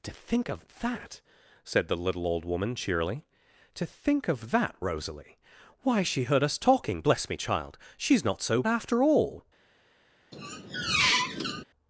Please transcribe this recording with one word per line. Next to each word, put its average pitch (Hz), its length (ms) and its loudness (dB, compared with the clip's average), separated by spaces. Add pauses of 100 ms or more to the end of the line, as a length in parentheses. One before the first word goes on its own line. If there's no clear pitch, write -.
'To - 80 -8
think - 380 -4
of 90 160 -8 (140)
that!' - 420 -6 (420)
said 92 240 0
the 87 100 0
little 87 280 0
old 85 180 0
woman 87 300 -2
cheerily. 92 500 -2 (500)
'To 175 120 -4
think - 440 0
of 113 200 -4
that, 220 300 0
Rosalie! 78 560 -6 (460)
Why, 226 220 2
she 131 200 -2
heard 131 200 4
us - 140 -2
talking; 110 440 2
bless - 260 2
me, 82 80 -4
child! 80 420 -4 (200)
she's - 260 2
not 98 180 0
so 120 240 2
after 233 360 2
all.' 269 420 2 (2500)